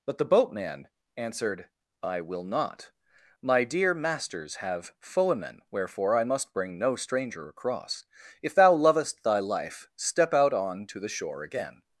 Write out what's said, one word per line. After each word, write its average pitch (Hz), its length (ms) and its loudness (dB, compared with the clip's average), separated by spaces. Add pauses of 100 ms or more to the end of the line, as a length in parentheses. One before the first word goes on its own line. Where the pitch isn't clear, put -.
But 139 120 -4
the 147 80 0
boatman 101 600 2 (280)
answered, 110 540 -6 (320)
"I 90 200 -2
will 87 220 -6
not. 113 480 -6 (500)
My 127 220 4
dear 175 300 0
masters 147 640 -6
have 90 420 -6
foemen, 127 640 -2 (100)
wherefore 98 440 0
I 117 80 2
must 131 300 -2
bring 92 240 -4
no 123 180 0
stranger 117 540 -6
across. - 560 -6 (360)
If - 120 -6
thou 190 200 10
lovest 156 500 4
thy 104 160 4
life, 95 560 -4
step - 380 2
out 143 200 6
on 98 340 -4
to - 120 -12
the 104 100 -6
shore 76 340 -8
again." 78 380 -8 (180)